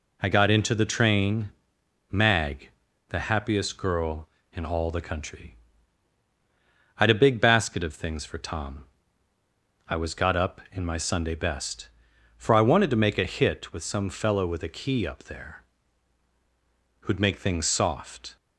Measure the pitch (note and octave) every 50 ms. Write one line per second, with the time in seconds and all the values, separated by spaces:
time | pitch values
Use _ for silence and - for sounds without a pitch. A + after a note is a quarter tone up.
0 | _ _ _ _ - G2 G#2+ G#2 G2+ G2+ G#2+ A2 G#2 - A#2 G#2 A2 G#2 - -
1 | A#2 A2 G#2 G2+ G2 G2+ G#2+ A2+ G#2+ G2+ - _ _ _ _ _ _ _ _ _
2 | _ _ - F#2+ G#2+ A2 G2 E2 D2+ C#2+ C#2 C#2 - - _ _ _ _ _ _
3 | _ _ - F2+ - - A2+ G#2 G#2 - G#2+ G2+ F#2 - - - - F#2+ F2 E2+
4 | E2 D#2+ D#2 D#2 D#2 _ _ _ _ _ - F2 E2 D2+ F2 E2 E2 E2 D#2+ E2+
5 | D#2+ - E2 D#2 D2+ - - - - - - - _ _ _ _ _ _ _ _
6 | _ _ _ _ _ _ _ _ _ _ _ _ _ _ _ _ _ _ _ -
7 | G#2+ A2 A2+ G2+ C#3 C#3 B2+ G#2+ A#2+ A#2 A#2 A2+ - - - G2 F2 D#2+ - -
8 | - E2 D#2+ D#2 - - - D#2 - - E2 D#2+ D2 C#2 C#2 C#2 C2 _ _ _
9 | _ _ _ _ _ _ _ _ _ _ _ _ _ _ _ _ _ - E2+ E2
10 | E2 D#2+ - - F#2 F#2 F2+ F2 F2+ G2 - - - - - G2 F2+ E2 E2 E2+
11 | - - F#2+ F2 E2 E2 E2 D#2 - F2 C#2+ C#2 - - - - - - _ _
12 | _ _ _ _ _ _ _ _ - - A2+ A2 A2 A2+ D#3 G3+ G#3 D3+ B2 G#2+
13 | G#2+ G#2 - - F#2+ - - - C3+ G2+ D#2 - - - - F2 - - - G#2
14 | G2+ F#2+ - - - A2 G#2 G2 F#2 F2 E2+ D#2+ - E2 - - - C3+ C3+ B2
15 | F#2+ D2+ D2 _ - - - - - - - - _ _ _ _ _ _ _ _
16 | _ _ _ _ _ _ _ _ _ _ _ _ _ _ _ _ _ _ _ _
17 | _ - G2+ F2 G#2 G2+ - - - G2+ F2+ E2 D#2 - - - G#2+ F2 C#2+ -
18 | - - - - - - - _ _ _ _